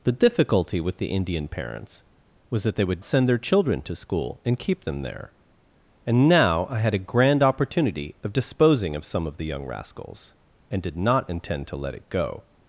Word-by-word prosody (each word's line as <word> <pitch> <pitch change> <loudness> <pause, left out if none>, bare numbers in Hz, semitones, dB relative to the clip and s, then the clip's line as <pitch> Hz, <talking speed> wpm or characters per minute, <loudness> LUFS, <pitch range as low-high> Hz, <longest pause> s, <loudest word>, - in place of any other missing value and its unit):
The 125 - +3
difficulty 115 - +3
with 90 +3 -4
the - - -4
Indian 90 -5 -3
parents - - -10 0.5
was 110 -4 -2
that 110 - -1
they 105 - +2
would 95 0 -3
send 130 +2 +2
their 120 -1 +4
children 190 - +2
to - - -7
school - - -5
and 120 +1 0
keep 185 -2 -3
them 70 0 -5
there, 65 - -10 0.7
and 125 +5 +5
now 90 - +5
I 120 - -4
had 110 -1 +1
a - - +2
grand 125 +9 +3
opportunity 135 - +1
of 105 - -6
disposing 130 - +3
of 75 - -7
some 80 -2 -3
of 75 0 -9
the 80 - -7
young 70 -2 -6
rascals, 60 -2 -10 0.4
and 95 -2 -3
did 85 -2 -7
not 120 +7 +2
intend 85 -5 -6
to - - -8
let 70 -1 -6
it - - -18
go. - - -4
100 Hz, 200 wpm, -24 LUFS, 80-130 Hz, 0.7 s, and